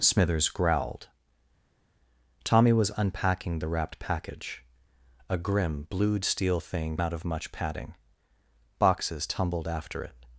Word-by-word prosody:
Smithers 85 -7 +6
growled. 85 -5 0 1.4
Tommy 115 +1 +7
was 110 -3 +4
unpacking 95 -4 0
the 80 - -3
wrapped 80 -1 -3
package. - - -6 0.6
A 95 -2 -1
grim, 85 -6 -1
blued 105 +1 +1
steel 90 -4 +2
thing 80 -2 -5
out 85 -1 0
of 85 +1 -6
much 80 -2 -4
padding. 75 -1 -6 0.8
Boxes 80 -1 +3
tumbled 85 -3 -2
after 80 -2 -5
it. - - -14
85 Hz, 120 wpm, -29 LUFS, 80-95 Hz, 1.4 s, Tommy